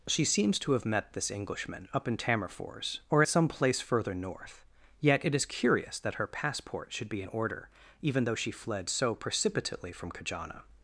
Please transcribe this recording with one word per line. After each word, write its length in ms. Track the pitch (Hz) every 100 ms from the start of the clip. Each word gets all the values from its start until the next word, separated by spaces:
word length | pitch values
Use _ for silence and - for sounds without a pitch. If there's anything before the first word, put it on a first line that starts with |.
| -
"She 180 | -
seems 320 | 147 - 208 190
to 120 | -
have 140 | 127
met 280 | 113 107 -
this 160 | 101 -
Englishman 560 | 101 101 - - - 95
up 140 | 135 -
in 100 | 110
Tammerfors, 840 | - 113 92 - - - - - -
or 140 | 151
at 80 | 151
some 220 | 170 160
place 320 | - 131 127
further 320 | - 117 104
north, 500 | 90 92 82 - - - - - -
yet 240 | 147 139
it 100 | -
is 100 | 139
curious 540 | - - 240 113 - -
that 160 | 107
her 120 | - 104
passport 680 | - - - - 85 -
should 160 | - 107
be 140 | 107
in 80 | 95
order 400 | 110 110 - - - - _
even 200 | 156 131
though 100 | 120
she 160 | 110 113
fled 360 | - - 104 90
so 280 | - 123
precipitately 760 | 107 117 - 214 131 - - 90
from 200 | 87 87
Kajana. 500 | - - 87 82 - - -